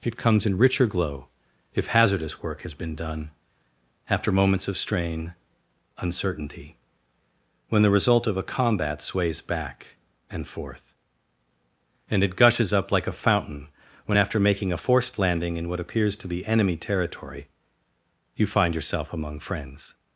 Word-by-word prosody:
It 120 -1 -3
comes 110 -3 +3
in 95 -2 0
richer 130 +2 +5
glow, 85 - -3 0.5
if - - -1
hazardous 100 -9 +3
work - - -7
has 90 - -8
been 80 +1 -7
done, 80 -1 -6 0.8
after - - +1
moments 95 -1 +3
of 100 - -2
strain, 85 -3 -3 0.6
uncertainty, 90 -4 -5 0.9
when 105 -2 +4
the 105 - +6
result 120 +4 +4
of 110 - 0
a 95 - -1
combat 90 - -1
sways 85 -5 -2
back - - -7 0.3
and - - -8
forth; - - -12 1.1
and 100 -3 +2
it 90 -2 0
gushes 120 -3 +5
up 100 -3 +1
like - - +2
a - - -2
fountain, 75 -1 0 0.4
when, 105 - +3
after 100 +2 +3
making 100 -1 +2
a 85 - -1
forced 125 +10 +1
landing 85 -3 0
in 85 +1 -5
what 90 +1 -4
appears 105 +2 0
to 95 - -10
be 90 +2 -5
enemy 105 -6 +2
territory, 90 0 -4 0.9
you 105 - +2
find 100 -5 +2
yourself 80 - -4
among 75 -2 -6
friends. 70 -6 -9
95 Hz, 150 wpm, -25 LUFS, 85-105 Hz, 1.1 s, the